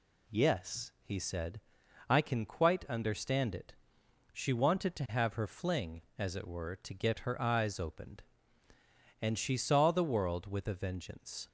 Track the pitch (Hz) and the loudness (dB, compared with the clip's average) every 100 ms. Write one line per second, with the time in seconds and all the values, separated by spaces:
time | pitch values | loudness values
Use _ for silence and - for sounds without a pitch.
0 | _ _ _ 107 151 95 - - - _ | _ _ _ 2 4 4 -2 -10 -10 _
1 | - 101 - 90 82 104 _ _ _ - | -6 -4 -2 -4 -4 -6 _ _ _ -20
2 | - 135 - 120 107 - 165 185 - 117 | 2 2 4 -2 -4 2 2 2 -4 -2
3 | 110 104 - 135 123 - - - _ _ | -2 -4 -2 0 0 -4 -10 -20 _ _
4 | _ _ _ - - 120 139 190 185 - | _ _ _ -6 -2 2 2 2 -2 -4
5 | 135 120 117 - 104 - 175 165 85 82 | -2 2 2 2 -4 -2 -2 0 -2 -8
6 | - - 98 90 90 85 82 95 - 98 | -14 -4 -2 -2 -6 -6 -6 -6 -10 0
7 | 113 113 123 123 117 117 107 98 82 - | 0 0 -4 -2 0 2 0 -2 -6 -6
8 | - 101 - _ _ _ _ - _ _ | -14 -14 -20 _ _ _ _ -20 _ _
9 | - _ 110 110 - 127 - 143 156 170 | -20 _ -2 0 0 -2 4 6 6 4
10 | 165 113 92 87 92 98 101 92 95 90 | 2 2 2 0 -2 -4 -2 -4 -2 -4
11 | - - - - - | -8 -14 -12 -12 -10